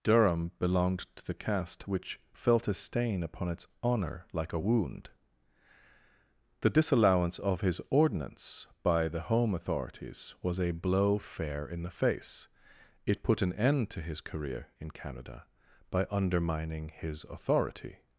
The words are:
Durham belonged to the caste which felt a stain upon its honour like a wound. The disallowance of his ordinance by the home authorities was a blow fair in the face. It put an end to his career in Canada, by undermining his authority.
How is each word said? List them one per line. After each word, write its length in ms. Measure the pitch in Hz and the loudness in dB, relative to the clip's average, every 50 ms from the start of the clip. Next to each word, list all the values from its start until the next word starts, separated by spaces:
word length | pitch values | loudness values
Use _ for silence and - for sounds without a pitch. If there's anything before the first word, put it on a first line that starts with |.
| _ | _
Durham 480 | 110 110 117 110 95 85 82 82 85 _ | 6 6 6 6 6 4 2 -2 -4 _
belonged 580 | _ 92 90 92 90 90 92 92 90 - _ _ | _ 0 2 4 4 4 2 0 -2 -6 _ _
to 100 | - - | -12 -8
the 100 | - 87 | -8 -8
caste 520 | - - - 104 95 87 90 - _ - | -6 -4 -2 -2 -2 -2 -4 -8 _ -4
which 320 | 101 98 90 - - - - _ _ _ | -4 -4 -4 -4 -6 -14 -14 _ _ _
felt 340 | - - 123 117 113 - | -2 2 4 4 4 2
a 60 | - 95 | 0 -2
stain 480 | - - - - 120 120 117 104 90 | -2 -4 -2 -2 -2 -2 0 -2 -2
upon 280 | 85 - - - 90 87 | -4 -4 -4 -4 -4 -4
its 180 | 85 - - _ _ _ - | -4 -6 -8 _ _ _ -2
honour 420 | 120 123 113 90 71 - 85 - _ - | 0 0 0 -2 -4 -6 -10 -14 _ -4
like 180 | 85 80 - | -4 -4 -2
a 80 | - | -2
wound. 520 | 80 80 104 120 117 90 65 50 - - - - _ _ _ _ _ _ _ _ _ _ _ - _ _ _ - _ _ _ _ _ _ _ _ _ _ _ _ _ | -2 0 2 2 2 2 -2 -6 -10 -14 -16 -20 _ _ _ _ _ _ _ _ _ _ _ -20 _ _ _ -20 _ _ _ _ _ _ _ _ _ _ _ _ _
The 80 | - 107 | 2 4
disallowance 680 | 101 151 156 - 139 120 107 98 92 90 87 85 - | 4 4 4 4 4 6 6 6 6 6 4 0 -2
of 220 | - - 98 92 90 | -2 -2 -2 0 2
his 220 | - 95 85 - - _ | 0 0 0 0 -4 _
ordinance 760 | - 143 160 151 117 82 71 58 - - - - - - - - - _ | 2 4 4 4 2 -2 -6 -6 -8 -10 -8 -8 -8 -8 -12 -16 -20 _
by 280 | _ 92 85 82 82 80 | _ 2 2 2 2 0
the 140 | 78 82 - | -2 -4 -2
home 300 | - 113 117 120 110 95 | 0 2 2 2 2 0
authorities 840 | 85 - - 82 71 64 58 - - - 62 - - - - - _ | -2 -2 -2 -2 -2 -4 -6 -10 -12 -12 -12 -10 -10 -12 -12 -12 _
was 160 | - 92 87 | -4 -2 0
a 140 | 95 90 87 | 0 0 0
blow 460 | 85 82 - 92 92 98 101 101 101 | 0 0 0 2 2 4 4 4 2
fair 500 | 104 - - - - 82 73 71 73 76 | 0 -2 -10 -6 -6 -4 -4 -4 -4 -6
in 160 | - 85 85 85 | -6 -6 -6 -6
the 80 | 87 | -8
face. 560 | - - 135 123 90 - - - - - - _ _ _ _ - - - - - _ _ _ | -4 0 0 0 0 0 -6 -8 -8 -8 -10 _ _ _ _ -20 -20 -20 -20 -20 _ _ _
It 180 | - 104 - - | -2 -2 0 2
put 180 | - 113 - | 0 2 2
an 100 | 98 90 - | 2 -2 0
end 360 | - 110 131 151 139 113 - | 2 2 2 2 2 -2 -4
to 100 | - 90 | -6 -8
his 200 | 78 82 78 - | -6 -6 -6 -8
career 480 | _ - - 78 73 69 64 58 - _ _ _ | _ -8 -6 -6 -4 -4 -6 -8 -8 _ _ _
in 120 | 80 80 | -12 -12
Canada, 560 | - - - 73 65 62 64 62 58 58 - _ _ _ _ _ _ _ - _ | -12 -10 -10 -10 -10 -10 -12 -12 -14 -16 -18 _ _ _ _ _ _ _ -10 _
by 160 | - 92 95 - | -2 -2 -2 0
undermining 760 | 101 101 98 92 90 87 85 85 80 78 80 80 80 80 78 76 | 0 0 0 2 2 2 2 0 -2 -2 -4 -6 -6 -6 -8 -10
his 340 | - - - 80 76 78 - | -10 -8 -8 -8 -6 -8 -10
authority. 720 | - - - - - 147 143 87 58 - - - - - _ _ _ _ | -12 -14 -8 -2 0 2 2 0 -2 -6 -10 -14 -14 -16 _ _ _ _